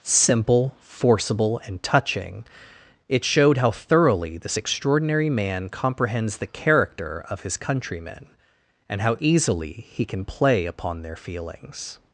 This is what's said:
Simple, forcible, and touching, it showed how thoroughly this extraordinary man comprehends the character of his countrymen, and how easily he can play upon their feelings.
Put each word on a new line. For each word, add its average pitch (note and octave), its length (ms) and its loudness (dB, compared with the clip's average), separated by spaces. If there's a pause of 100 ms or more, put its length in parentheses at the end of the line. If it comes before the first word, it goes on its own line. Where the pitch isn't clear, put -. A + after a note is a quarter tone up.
Simple, B2 760 2
forcible, A2 840 2
and F#2+ 180 -8
touching, G2 600 -2 (640)
it B2+ 160 0
showed C#3+ 360 4
how B2+ 100 4
thoroughly G2+ 680 2
this - 200 -6
extraordinary D3+ 720 0
man F#2+ 400 0
comprehends A#2 720 -2
the - 80 -6
character G2 840 0
of G2 140 -8
his - 160 -6
countrymen, F#2 680 -6 (640)
and G2 140 -4
how A2+ 180 2
easily A2+ 720 0
he A#2 160 -4
can F#2+ 180 -6
play B2 400 2
upon E2+ 380 -6
their E2 160 -10
feelings. - 840 -12 (140)